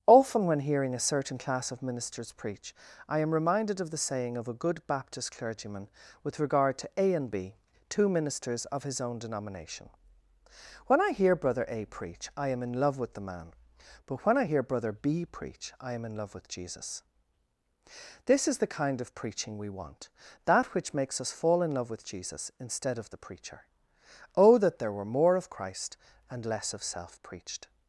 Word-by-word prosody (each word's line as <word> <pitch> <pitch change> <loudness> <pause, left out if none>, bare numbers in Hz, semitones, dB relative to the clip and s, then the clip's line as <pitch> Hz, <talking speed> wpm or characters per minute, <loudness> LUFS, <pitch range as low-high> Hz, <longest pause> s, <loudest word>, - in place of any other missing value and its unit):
Often, 235 -4 +10
when 155 -3 +3
hearing 140 -3 +1
a - - -6
certain 135 +1 +1
class 130 +1 -2
of 125 +1 -10
ministers 120 -2 -6
preach, 105 -4 -9 0.3
I 150 +2 +1
am 155 +1 +1
reminded 190 +6 +2
of 175 -4 -4
the 160 -3 -3
saying 125 -3 -1
of 120 -1 -6
a 120 - -4
good 165 +7 -2
Baptist 130 -4 -4
clergyman 105 -3 -8 0.3
with 145 +1 -6
regard 135 -2 +3
to - - -7
A. 195 -1 +5
and 145 -7 -1
B, 100 -1 -6 0.3
two 205 -1 +3
ministers 140 -8 -1
of 140 0 -5
his 140 -2 -3
own 120 -2 -4
denomination: 105 -7 -9 1.0
"When 265 - +7
I 400 +1 +4
hear 190 - +5
Brother 130 -7 0
A 110 -3 -5
preach, 85 -3 -10
I 145 - -2
am 125 -2 -2
in 120 0 -5
love 140 +2 +2
with 120 -3 -5
the 100 -2 -10
man; 85 -3 -11 0.5
but 135 -2 -7
when 225 +6 +6
I 265 - +3
hear 150 - +2
Brother 120 -3 -2
B 145 +11 -1
preach, - - -11
I 130 -1 -7
am 115 -1 -6
in 110 -1 -9
love 105 -2 -8
with 90 - -15
Jesus." 90 -1 -8 1.2
This 270 +4 +6
is 285 -6 +2
the 215 -3 0
kind 140 -4 -1
of 125 - -10
preaching 110 -1 -6
we 105 0 -8
want 95 -8 -12 0.4
that 245 +2 +6
which 185 -4 -2
makes 135 -3 -1
us 130 - -3
fall 170 +2 +4
in 170 -3 +1
love 125 -4 -2
with 110 -1 -9
Jesus, 90 -8 -7
instead 125 0 -3
of 115 - -9
the - - -17
preacher. - - -14 0.7
Oh, 215 +6 +12
that 185 -6 +3
there 105 - -2
were 105 +6 -3
more 175 +3 +8
of 185 0 -2
Christ, 95 -1 -7 0.3
and 120 -2 -9
less 110 -2 -2
of - - -10
self, 85 0 -7
preached. - - -11
130 Hz, 195 wpm, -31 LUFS, 110-160 Hz, 1.2 s, Oh